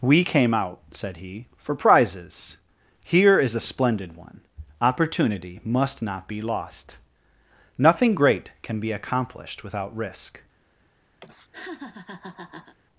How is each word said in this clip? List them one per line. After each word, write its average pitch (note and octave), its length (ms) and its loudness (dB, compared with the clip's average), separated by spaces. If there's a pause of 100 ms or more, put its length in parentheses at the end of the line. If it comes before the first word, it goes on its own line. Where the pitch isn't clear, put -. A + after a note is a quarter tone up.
"We D3 220 4
came C3 280 2
out," G2 280 -2 (120)
said F#2 260 -8
he, F#2+ 300 -14 (100)
"for - 160 -6
prizes. B2+ 840 2 (440)
Here F#3+ 360 4
is B2 160 0
a A2 140 -2
splendid G2+ 440 0
one. - 300 -20 (360)
opportunity A#2 880 0
must B2+ 380 0
not F#2+ 260 -6
be G#2+ 140 -8
lost. G#2+ 560 -8 (800)
Nothing E3+ 360 6
great B2+ 460 2
can A2 180 -6
be A2 140 -4
accomplished - 720 -6
without G2+ 320 -8
risk." - 460 -10 (2500)